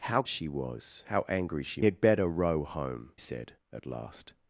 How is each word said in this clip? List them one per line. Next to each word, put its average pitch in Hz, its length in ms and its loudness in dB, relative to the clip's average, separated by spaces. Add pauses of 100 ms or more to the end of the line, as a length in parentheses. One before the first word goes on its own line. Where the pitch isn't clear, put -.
How 123 220 2
she 78 220 -4
was! 64 560 -6
How 104 220 2
angry 85 340 0
she - 220 -6
had 98 160 4
better 104 260 6
row 82 380 2
home," 64 520 -6
said, 58 400 -8 (160)
at 57 140 -12
last. 58 480 -10 (160)